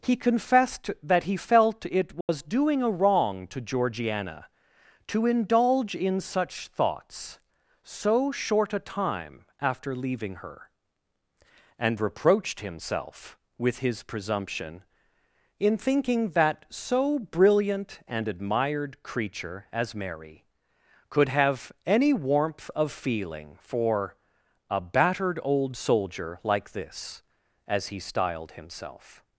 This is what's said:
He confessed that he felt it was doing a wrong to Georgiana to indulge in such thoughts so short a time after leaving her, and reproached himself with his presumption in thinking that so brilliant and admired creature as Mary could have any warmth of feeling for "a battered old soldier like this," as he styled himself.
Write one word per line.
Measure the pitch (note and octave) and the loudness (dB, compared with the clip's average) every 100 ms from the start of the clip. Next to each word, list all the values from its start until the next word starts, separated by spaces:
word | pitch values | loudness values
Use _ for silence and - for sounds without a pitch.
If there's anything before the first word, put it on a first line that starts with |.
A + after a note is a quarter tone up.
He | - | 0
confessed | B3+ B3 A#3 - B3+ B3+ - - - | 2 4 2 4 4 4 -4 -8 -8
that | D3 F3+ | 2 2
he | E3+ G3 | 4 -4
felt | - A#3 A3 A3 | 6 6 6 0
it | - F#3 F#3 | -2 -2 -2
was | C#3+ - D3+ | -4 -4 -4
doing | D3 A3+ D4+ C#4+ | -2 0 2 2
a | B3 | 0
wrong | F3 G3 F#3+ A2+ F#2+ F#2 | 4 4 4 2 -2 -6
to | C3+ | -8
Georgiana | A2 B2+ B2 A2 A2+ G#2 F#2+ D#2 - _ _ _ _ _ - | -4 0 0 0 -2 -2 -4 -8 -18 _ _ _ _ _ -2
to | A3 A#3 | 0 2
indulge | A#3+ G#3 A3+ B3 C4 A3 | 2 4 4 4 2 0
in | - F#3+ F#3+ | -2 -2 -2
such | - F#3 F3+ - - | -2 -4 -4 -8 -12
thoughts | - A2 C#2+ _ - - - _ _ _ _ | 0 0 0 _ -16 -16 -18 _ _ _ _
so | - - G#3 A#3 C#4 | -20 -4 2 2 0
short | C4 - G#3+ G#3 | -4 0 0 2
a | G3+ | -4
time | - - F#3 F#2+ D#2 C2 _ _ | -6 -4 -2 -2 -8 -16 _ _
after | C#3 B2+ C#3 | -2 -2 -6
leaving | B2+ C3 B2 G#2 | -6 -4 -4 -6
her, | F2+ E2+ C#2+ - _ _ _ _ _ _ _ _ _ _ - | -8 -14 -16 -20 _ _ _ _ _ _ _ _ _ _ -2
and | A#2 A2 | -2 0
reproached | G#2+ - D#3 G#3 - - | -2 2 4 4 0 -8
himself | G2+ E2 - F2+ - - - - _ - | -10 -10 -4 -4 -4 -16 -20 -20 _ -2
with | B2 - | 0 0
his | B2+ A2 | -2 -4
presumption | - A2 G2 G#2 G2 - D#2+ E2+ _ _ _ _ _ _ _ _ | -8 -8 -2 -2 -2 -8 -8 -10 _ _ _ _ _ _ _ _
in | G#3 A3 | 0 2
thinking | C4 C4+ C4+ A#3 A3 | 2 0 2 0 2
that | D#3+ D#3 D3+ _ | 2 2 0 _
so | - - B3+ C#4+ D4 | -16 -2 0 0 -2
brilliant | G3+ E3 G3 G#3 G3+ G3 G3 - - | -4 6 6 6 2 -4 -8 -16 -6
and | A#2 A2 | -4 -4
admired | F2+ G2+ A2 C#3 D3 C#3+ B2+ | -4 -2 0 0 -2 -8 -10
creature | - B2+ G#2+ - E2+ F#2 - | -8 -4 -4 -6 -10 -10 -8
as | A#2 A#2+ | -4 -4
Mary | G#2+ F#2+ D#2+ D#2 D#2 _ _ _ _ _ _ _ | -4 -8 -8 -14 -20 _ _ _ _ _ _ _
could | D3 C#3 | 2 4
have | C#3 C#3 C3 - - | 4 2 2 -10 -10
any | - A3 C#4+ | 0 4 4
warmth | B3+ C3 D3 D#3+ D#3 - | 2 2 2 2 -4 -8
of | D3 D3+ | -2 -2
feeling | - C3+ A2 F2+ D#2 D2+ D2 | -2 -2 -2 -2 -8 -12 -20
for | - B2 A2+ G#2+ G2 _ _ _ _ _ _ | -6 -2 2 2 -2 _ _ _ _ _ _
"a | G2 | -4
battered | F2+ B2+ E3 F#3 F#3 D#3+ | 0 2 2 2 -4 -4
old | C3+ C#3+ C3+ B2+ | -2 0 -2 -4
soldier | - A2+ F#2+ - E2 F2 | 2 2 2 -6 -10 -6
like | G#2+ G2+ - | 0 0 0
this," | G#2 E2 - - - _ _ _ _ - | -10 -8 -12 -14 -16 _ _ _ _ -4
as | G#2 - | -4 -2
he | G2 | -10
styled | - A2+ F2+ E2 E2 | -6 -2 -2 -2 -10
himself. | - E2 - D2+ - - - _ | -14 -16 -14 -14 -14 -20 -20 _